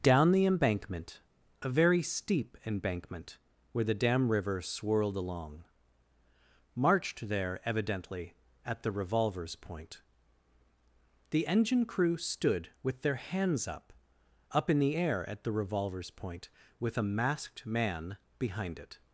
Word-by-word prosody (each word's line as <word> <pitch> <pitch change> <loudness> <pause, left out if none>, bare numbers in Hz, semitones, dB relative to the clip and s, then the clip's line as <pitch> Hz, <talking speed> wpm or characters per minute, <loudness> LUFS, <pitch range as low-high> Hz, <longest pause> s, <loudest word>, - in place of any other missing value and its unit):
Down 140 +5 +9
the 190 +1 +6
embankment, 105 - +1 0.4
a 135 - -3
very 170 +6 +6
steep 170 - -1
embankment 95 -5 -5 0.3
where 115 - 0
the 110 0 +1
Dam 120 +3 +3
River 100 -3 +1
swirled 105 +4 0
along, 85 -4 -6 1.1
marched 145 - +2
there 95 -3 -1
evidently 100 -6 -3 0.3
at - - -5
the 110 - -1
revolver's 100 -4 -1
point, 80 -2 -14 1.3
the 155 +1 +2
engine 225 +7 +4
crew 170 -5 +2
stood 90 - 0
with 130 0 -3
their 140 -3 +1
hands 180 - -1
up - - -10 0.6
up 150 +4 +3
in 155 - +6
the 145 +2 +3
air 170 -2 0
at 105 -1 -10
the 115 - -1
revolver's 100 -4 -3
point 90 -1 -11 0.3
with 120 0 -2
a - - +2
masked 125 +8 -2
man 100 -5 -2 0.2
behind 100 - -4
it. - - -16
110 Hz, 130 wpm, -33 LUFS, 95-145 Hz, 1.3 s, Down